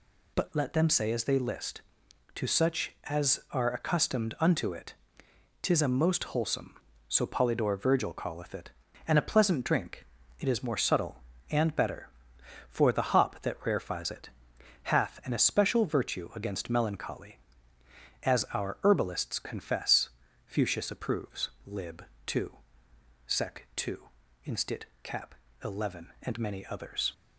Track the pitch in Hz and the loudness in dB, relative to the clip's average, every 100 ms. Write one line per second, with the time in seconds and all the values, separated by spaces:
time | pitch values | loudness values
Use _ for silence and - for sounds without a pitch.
0 | _ _ _ - - 151 139 160 160 - | _ _ _ -2 0 -2 0 2 2 2
1 | 110 117 127 135 120 95 - - - _ | 0 0 2 2 2 -4 -8 -12 -20 _
2 | _ _ _ - 123 - 165 - - _ | _ _ _ -6 -2 2 2 0 -8 _
3 | - 147 143 - - 139 120 123 - 170 | -2 0 2 -2 -2 0 0 -2 -2 0
4 | - 127 113 - 165 170 104 85 - - | 0 0 -2 2 4 4 0 -4 -12 -20
5 | _ - - _ _ _ - 165 139 127 | _ -20 -20 _ _ _ 0 2 4 2
6 | 170 175 - 127 110 - 85 - _ - | 2 0 -2 -2 -2 -4 -8 -20 _ -20
7 | _ - 123 - 123 113 107 98 127 135 | _ -2 0 2 2 2 0 2 2 2
8 | 98 - 90 82 85 92 - - _ - | 2 -4 -8 -8 -10 -12 -12 -20 _ -12
9 | - 156 - 220 208 151 - 143 87 - | 2 2 6 4 4 2 2 0 -2 -16
10 | - - - - 139 120 123 110 - 147 | -20 -20 -20 -4 -2 0 -2 -2 2 2
11 | 87 - - - - 147 160 - 110 87 | 0 -8 -20 -20 -2 0 2 2 0 -2
12 | - - - - - - - - 139 120 | -12 -20 -20 -20 -20 -20 -16 4 4 4
13 | - 185 131 - 127 - - 104 - 87 | 4 4 4 0 -6 -2 0 -2 -2 -6
14 | 87 87 - - - - - - - 147 | -6 -10 -14 -20 -20 -20 -20 -14 0 2
15 | 107 - - 120 - - 196 233 185 143 | 0 -6 -6 0 2 4 4 2 2 0
16 | 113 - 87 110 107 98 - 120 113 101 | 0 -4 -8 -6 -4 -4 0 0 0 -2
17 | - 73 104 - _ - _ _ - - | -8 -10 -14 -20 _ -20 _ _ -20 -20
18 | - - 135 123 123 110 98 - 202 170 | -20 -4 2 2 2 -4 -4 2 4 6
19 | 95 87 - - - 107 - 104 - - | 2 -2 -6 -8 -6 -8 -4 -2 2 2
20 | - _ _ _ _ - 120 - - 104 | 0 _ _ _ _ 0 2 0 -6 -8
21 | - 101 - - - - - 101 85 85 | -2 -2 -4 -8 -10 -10 -8 -6 -6 -10
22 | - - - 127 95 - _ - _ - | -18 -14 -4 -2 -4 -10 _ -20 _ -20
23 | - _ - - 95 - - - - 92 | -20 _ -6 -4 -4 -8 -12 -8 -6 -8
24 | - - _ _ - 113 - 117 - _ | -12 -20 _ _ -6 -6 -4 -6 -8 _
25 | - 113 - - _ - 117 98 104 90 | -8 -8 -8 -20 _ -10 -6 -2 -4 -4
26 | 85 - - 117 110 98 - 101 - - | -16 -10 -8 -4 -4 -6 -8 -10 -8 -4
27 | 196 - _ | -4 -6 _